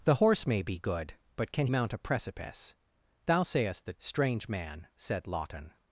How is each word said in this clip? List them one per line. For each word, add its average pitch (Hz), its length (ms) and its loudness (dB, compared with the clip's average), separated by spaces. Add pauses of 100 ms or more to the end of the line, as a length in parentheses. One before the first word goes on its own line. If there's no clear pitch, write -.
The 143 120 6
horse 214 340 6
may 107 160 2
be 87 160 -2
good, 85 360 -2 (200)
but - 160 -2
can 143 180 0
mount 127 240 0
a 104 60 -6
precipice?" - 760 -6 (500)
"Thou 175 200 4
sayest 107 400 0
the - 140 -8
strange 131 500 0
man," 82 380 -6 (100)
said - 300 -4
Lawton. 78 480 -6 (180)